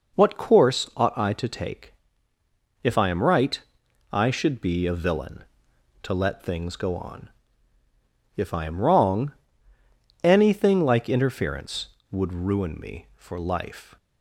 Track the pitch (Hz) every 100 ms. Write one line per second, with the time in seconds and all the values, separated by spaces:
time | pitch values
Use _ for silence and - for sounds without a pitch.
0 | _ - 202 - - 214 127 - - -
1 | 120 - 104 - 117 - 98 - - _
2 | _ _ _ _ _ _ _ _ 120 113
3 | 98 85 139 170 139 - _ _ _ _
4 | _ 98 120 123 165 127 95 87 87 87
5 | 87 78 67 - - _ _ _ _ _
6 | - 92 95 - - 85 85 - 95 90
7 | - - - _ _ _ _ _ _ _
8 | _ _ _ - 101 87 80 82 127 185
9 | 101 98 143 - _ _ _ _ _ _
10 | _ _ 170 196 208 202 196 190 147 117
11 | - 123 131 - 82 69 - - - _
12 | _ 98 92 87 92 101 90 73 - -
13 | - _ - 87 87 87 - - - -
14 | _ _